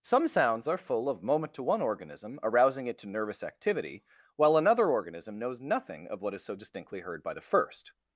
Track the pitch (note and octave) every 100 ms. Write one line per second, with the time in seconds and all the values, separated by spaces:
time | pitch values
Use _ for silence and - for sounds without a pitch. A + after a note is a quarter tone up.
0 | - B3+ E4 F#3 B2+ A2+ C3 F3+ - A#2
1 | C3 G#2+ G2+ D#3 D#3 - B2+ G#3+ C3 F#2+
2 | E2 D2 G#2 C#3+ A2+ A#2+ C3 C3+ B2 -
3 | G2+ G#2+ G#2+ G2+ - _ G#3+ F3 D#2 C#2
4 | _ _ _ - D3+ D#3 E3+ A#3 G3 A#2+
5 | E2+ E2+ F#2+ G#2 A#2+ B2 C3+ B3 - D#2
6 | E2+ G2 G2+ G2 - G2 - - - G2
7 | F2 E2 E2 D#2 - F#3+ - - - _
8 | _